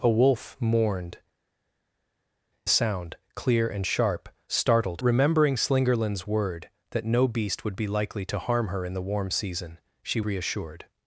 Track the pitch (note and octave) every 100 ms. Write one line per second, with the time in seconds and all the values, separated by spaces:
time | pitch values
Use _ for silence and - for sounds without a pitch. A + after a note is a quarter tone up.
0 | A#2+ A2 C3 B2+ - - A2+ A2+ A2 F#2+
1 | F2 - _ _ _ _ _ _ _ _
2 | _ _ _ _ _ _ - - A2+ F#2+
3 | F2 - _ - - A#2+ A2+ G2+ F#2+ -
4 | A2+ F2 - _ _ - - A#2 G2 F2
5 | B2 A#2+ D3 D#3 D3 C3 - C3 B2+ A#2+
6 | A2 G2 G#2 G#2+ G2+ E2+ - _ _ A2+
7 | A2 A#2 B2+ A2+ G#2 - A2 F#2 G#2 G#2
8 | G#2+ G#2 F#2 G2 - A#2+ G#2+ F#2+ F2+ F#2
9 | F#2 G#2 G2 - G2 F2 E2+ E2 _ _
10 | - A#2 G#2 F#2+ - G#2+ E2 D#2+ - _